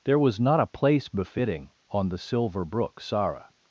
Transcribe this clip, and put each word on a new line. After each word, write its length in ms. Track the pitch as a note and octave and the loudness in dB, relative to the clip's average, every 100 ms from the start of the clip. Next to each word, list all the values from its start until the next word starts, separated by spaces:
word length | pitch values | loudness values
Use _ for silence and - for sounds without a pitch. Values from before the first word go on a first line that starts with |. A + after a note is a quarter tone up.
"There 140 | - D3 | 2 4
was 220 | C#3 G#2 | 4 2
not 200 | B2 D#3 | 2 2
a 60 | |
place 440 | A#2 - C#3 D3 - | 0 2 2 2 0
befitting, 600 | G2 F#2 - A#2+ D#2+ C#2 _ _ | -4 -4 -2 -2 -4 -8 _ _
On 180 | G#2 F#2+ | -2 -2
the 80 | F2 | -2
silver 480 | - B2 A2+ F#2 | -2 -2 0 -4
brook 340 | E2 A2 A2 - | -4 -2 -4 -6
Sara. 520 | - G#2+ F#2+ C2 - _ _ | -4 -2 -2 -4 -14 _ _